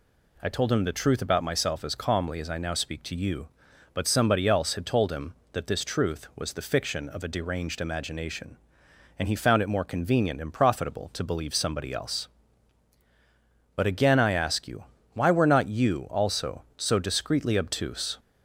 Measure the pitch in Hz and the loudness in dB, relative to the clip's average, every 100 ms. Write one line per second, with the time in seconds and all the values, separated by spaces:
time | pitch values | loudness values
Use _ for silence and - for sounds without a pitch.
0 | _ _ _ _ 98 - 127 117 87 87 | _ _ _ _ -6 0 2 2 2 0
1 | 143 131 92 90 82 85 90 80 76 - | 2 2 2 2 2 -2 -2 -2 -6 -4
2 | - 104 85 82 80 82 87 87 - 80 | 0 2 0 -4 -6 -4 -4 -4 -4 -8
3 | - 87 98 73 - _ _ - - - | -8 -4 -2 -4 -8 _ _ -20 -10 -4
4 | 90 131 113 95 98 98 80 - 87 123 | 0 2 4 4 4 4 2 -6 0 2
5 | 101 76 76 - _ 90 - 95 - - | 2 -2 -8 -14 _ -8 -4 -4 -2 0
6 | 104 78 - - 78 - - 143 - 78 | 0 -2 -12 -10 -8 -8 -2 -2 -2 -8
7 | 71 95 90 87 82 90 85 - 82 80 | -8 -8 -6 -6 -4 -4 -4 -6 -4 -4
8 | - 80 80 - - - _ _ _ - | -6 -6 -6 -8 -14 -18 _ _ _ -20
9 | - - 101 104 120 110 101 101 90 90 | -20 -4 -2 2 4 6 4 0 0 -4
10 | 87 127 95 69 78 - 131 - 76 - | 2 2 2 -2 -8 4 4 4 -4 -6
11 | 50 - 92 85 76 - 85 76 67 64 | -12 -8 -4 -2 -2 -2 -2 -4 -4 -8
12 | - - - _ _ _ _ _ _ _ | -6 -8 -8 _ _ _ _ _ _ _
13 | _ _ _ _ _ _ _ - 98 92 | _ _ _ _ _ _ _ -2 0 4
14 | 135 135 110 90 78 - - 53 - _ | 4 6 4 2 0 -4 -6 -14 -14 _
15 | _ 110 151 170 151 139 - 107 123 76 | _ 0 4 6 6 6 4 2 2 2
16 | - 98 104 - 69 50 - - - 104 | -2 0 0 0 -4 -8 -18 -8 0 0
17 | 92 - - 151 123 104 82 - 67 58 | 2 -4 0 0 2 0 0 -4 -6 -6
18 | - - _ _ | -8 -8 _ _